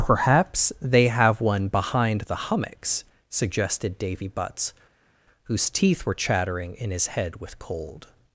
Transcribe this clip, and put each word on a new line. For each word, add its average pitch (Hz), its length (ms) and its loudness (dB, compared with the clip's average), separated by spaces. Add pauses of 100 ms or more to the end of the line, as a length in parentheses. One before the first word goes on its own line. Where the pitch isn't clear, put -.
"Perhaps - 760 4
they 123 280 4
have 113 320 4
one 101 260 2
behind 104 540 0
the - 280 -8
hummocks," - 540 -2 (260)
suggested 98 720 -2
Davy 95 280 -4
Butts, - 460 -6 (680)
whose - 260 0
teeth - 380 2
were 101 80 -2
chattering 90 600 -2
in 110 140 -6
his 90 180 -2
head 90 320 -6
with - 180 -14
cold. 80 480 -10 (280)